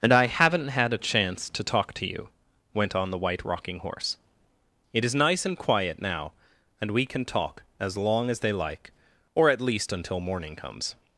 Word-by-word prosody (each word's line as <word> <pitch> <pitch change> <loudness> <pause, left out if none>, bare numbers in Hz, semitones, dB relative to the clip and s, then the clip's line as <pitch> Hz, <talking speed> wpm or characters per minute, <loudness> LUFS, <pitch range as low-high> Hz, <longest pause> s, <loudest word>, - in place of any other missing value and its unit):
"And 115 - +7
I 125 0 +10
haven't 160 +4 +4
had 120 -3 +2
a - - +1
chance 95 -6 +1
to - - -3
talk - - 0
to - - -3
you," - - -8 0.4
went 105 -3 0
on 95 0 0
the 95 - -3
White 90 0 -2
Rocking 90 +1 -5
Horse. - - -4 0.8
"It 115 +1 +2
is 120 - +1
nice 150 +7 +4
and 185 -2 -2
quiet, 95 - +1
now, - - -4 0.5
and 105 -1 -3
we 120 +4 +3
can 130 0 -4
talk 125 - -4 0.2
as 95 0 -3
long 110 +4 +1
as 115 - -2
they 110 -1 +1
like; 85 -6 -6 0.4
or 160 -2 +7
at 125 - +1
least 115 -5 -1
until 90 -1 -4
morning 90 -4 -6
comes." - - -6
110 Hz, 200 wpm, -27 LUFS, 95-125 Hz, 0.8 s, I